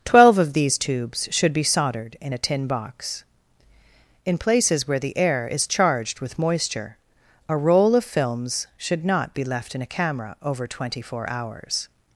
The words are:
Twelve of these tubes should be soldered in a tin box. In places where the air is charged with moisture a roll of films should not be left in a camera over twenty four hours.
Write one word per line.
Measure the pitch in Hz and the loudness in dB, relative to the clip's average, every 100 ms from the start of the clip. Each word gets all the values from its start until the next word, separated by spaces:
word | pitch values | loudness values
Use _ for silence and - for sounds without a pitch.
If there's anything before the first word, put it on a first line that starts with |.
Twelve | - 240 240 196 | 8 10 10 8
of | 156 | 2
these | 147 143 - | 2 0 0
tubes | - 127 120 - - | -2 -4 -4 -8 -6
should | - 170 | 0 0
be | 147 | 2
soldered | 147 175 143 117 113 - | 0 0 0 -4 -12 -12
in | 143 | -8
a | 127 | -6
tin | - 139 135 | -4 -4 -2
box. | 127 110 - - - _ _ _ _ _ _ _ _ _ _ - | -4 -6 -12 -12 -12 _ _ _ _ _ _ _ _ _ _ -4
In | 175 | -2
places | 226 240 - 151 131 | 2 2 2 0 0
where | 135 | -2
the | 135 - | -2 0
air | 180 131 120 | 0 0 -4
is | 143 | -6
charged | - - 180 127 110 - | -4 2 2 2 -4 -8
with | 131 - | -10 -4
moisture | 160 170 - - 98 110 _ _ _ _ - | -2 -2 -4 -8 -12 -18 _ _ _ _ -6
a | 156 | 0
roll | 151 180 208 | 4 6 6
of | 240 | 2
films | - - 127 120 123 - - _ | 2 -2 -2 -4 -6 -8 -10 _
should | - 170 | -6 -2
not | 175 185 123 | 0 -2 -2
be | - | -6
left | 127 123 - | -6 -6 -6
in | 131 | -10
a | 127 | -8
camera | - 170 135 110 - | -4 -4 -4 -10 -8
over | 147 127 123 | -6 -6 -8
twenty | - 123 123 | -8 -8 -8
four | - 117 110 | -8 -8 -6
hours. | 120 117 107 - - - _ _ | -6 -8 -12 -8 -8 -8 _ _